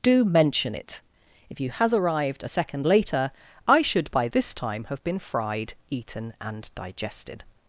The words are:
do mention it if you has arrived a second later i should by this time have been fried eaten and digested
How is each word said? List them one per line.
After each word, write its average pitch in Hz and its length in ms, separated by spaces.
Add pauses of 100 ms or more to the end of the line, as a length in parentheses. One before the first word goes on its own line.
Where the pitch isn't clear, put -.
do 254 220
mention 156 480
it - 300 (480)
if - 100
you 127 120
has 226 220
arrived 160 500
a 117 60
second 139 400
later 151 460 (360)
i 294 140
should 180 300
by 120 180
this - 240
time 110 360
have 139 140
been 180 160
fried 110 560 (140)
eaten 117 520
and 110 340
digested - 680 (240)